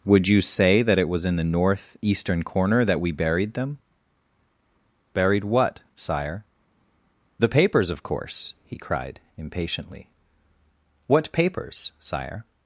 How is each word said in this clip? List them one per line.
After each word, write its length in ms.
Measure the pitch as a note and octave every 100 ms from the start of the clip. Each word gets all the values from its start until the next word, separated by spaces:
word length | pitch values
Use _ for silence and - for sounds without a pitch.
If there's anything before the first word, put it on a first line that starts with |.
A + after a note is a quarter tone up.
'Would 240 | G2+ G2+ F2+
you 140 | G#2
say 400 | - - F#2+ G#2
that 160 | A2+ F#2
it 100 | E2
was 180 | F2
in 100 | F2+
the 80 | F2
north 520 | E2 E2+ F#2+ G2 - -
eastern 420 | G#2+ G2 - F2
corner 400 | E2 F#2+ F#2+ A#2
that 140 | A2 D#2+
we 120 | F2
buried 420 | D#2 D#2+ E2+ G#2
them?' 240 | A#2 C3+ D3 _ _ _ _ _ _ _ _ _ _ _ _ _
'Buried 300 | F#2+ F#2 G2+
what, 380 | G2+ A#2+ A#2+ - _
sire?' 500 | - - D2+ D2 F#2 _ _ _ _ _ _ _ _ _ -
'The 100 | A2+
papers, 400 | C#3+ G3 C#3 F2
of 120 | E2
course,' 500 | - - - - - -
he 120 | _ D2
cried, 420 | - C#2+ C2 C#2 _ -
impatiently. 720 | D#2 F2+ E2+ - E2+ F#2+ - _ _ _ _ _ _ _ _ _ -
'What 240 | D3 D3+
papers, 600 | - F3+ F3+ - - - _
sire?' 460 | - C#2 C2+ F2+ - _